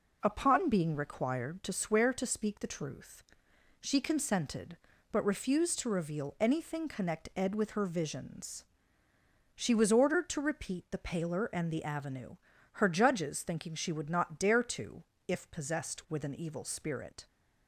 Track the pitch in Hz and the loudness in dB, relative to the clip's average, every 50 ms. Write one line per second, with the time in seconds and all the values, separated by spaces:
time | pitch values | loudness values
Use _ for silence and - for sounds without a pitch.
0 | _ _ _ _ - 208 - - - 453 466 494 392 302 226 190 165 165 156 143 | _ _ _ _ -2 -2 -2 2 4 6 6 6 6 4 4 4 4 2 0 -2
1 | 147 - - - 147 127 127 127 120 135 165 190 - - 185 - - - 214 214 | -4 -6 -4 -4 -2 -2 0 -2 -2 -4 -6 -8 -6 -6 -4 -4 0 2 4 4
2 | 233 262 254 - 254 233 - - - 214 202 - - 196 - - 160 135 - - | 4 4 2 0 -4 -4 -4 -2 -2 -4 -4 -4 -8 -8 -6 -8 -8 -8 -8 -10
3 | - - - - _ _ - _ _ _ _ _ _ _ _ _ - - - 277 | -16 -20 -20 -20 _ _ -20 _ _ _ _ _ _ _ _ _ -6 0 0 0
4 | 262 - 320 285 - - 214 185 151 - - - 87 - 170 _ _ _ _ _ | 2 2 0 0 2 0 0 0 0 -4 -6 -10 -10 -10 -14 _ _ _ _ _
5 | _ _ - 208 - 202 196 - - 254 277 311 339 339 - - - 240 208 185 | _ _ -2 2 2 2 0 0 0 0 2 2 2 0 0 -2 -2 -2 -2 -2
6 | 160 147 151 147 139 143 - _ 214 233 277 330 - - - 320 320 285 - - | -2 -4 -4 -6 -6 -6 0 _ 4 4 4 2 0 -6 -6 -6 -6 -6 -4 -2
7 | 190 170 160 - _ - _ 185 190 196 202 214 214 214 - 214 202 180 160 175 | -2 -2 -2 -4 _ -8 _ 0 0 0 2 0 -2 -2 0 -2 -2 0 0 -2
8 | 160 151 - 131 - - - - - - - - - _ _ _ _ _ _ _ | -2 -2 -4 -8 -10 -12 -14 -14 -12 -12 -12 -14 -16 _ _ _ _ _ _ _
9 | _ _ _ _ _ _ _ _ _ _ _ - - - 240 214 226 185 220 233 | _ _ _ _ _ _ _ _ _ _ _ -4 2 2 6 6 6 6 8 8
10 | 269 294 311 359 330 - - 302 277 302 294 - - - 185 175 - _ - - | 8 6 6 2 0 0 -4 -2 0 -2 -2 -4 -6 -8 -8 -8 -6 _ -8 -8
11 | - - 180 170 165 170 175 180 233 - - 175 170 165 160 160 - 151 147 147 | -6 -4 -2 -2 -2 0 0 -2 -2 -2 -2 -2 -2 0 -2 -2 -2 -2 -4 -4
12 | 139 143 131 127 120 - - - _ _ _ _ - _ _ - 214 196 156 175 | -4 -6 -8 -8 -10 -12 -16 -18 _ _ _ _ -20 _ _ 2 2 2 6 6
13 | 226 269 277 190 156 139 - - - - 170 160 - 170 160 147 - 175 165 156 | 6 6 6 4 -2 -4 -4 -6 -4 -4 -4 -4 -4 -6 -6 -4 -4 -2 -2 -4
14 | 151 147 170 175 - - 156 - 185 202 226 240 240 - - - 107 90 - - | -2 0 0 0 0 0 -2 2 4 6 6 4 4 0 -6 -8 -8 -10 -12 -16
15 | - _ _ _ _ - 180 - - _ - - 143 139 160 160 - - - - | -18 _ _ _ _ -4 -4 -4 -4 _ -10 -8 -4 -2 -4 -4 -4 -6 -10 -12
16 | - _ 156 151 156 143 135 - 170 156 151 110 92 - - - - 156 135 117 | -8 _ -4 -4 -4 -4 -6 -6 -6 -6 -6 -8 -8 -8 -10 -6 -4 -4 -4 -4
17 | 95 - _ - - _ _ _ _ _ _ _ _ | -6 -12 _ -16 -20 _ _ _ _ _ _ _ _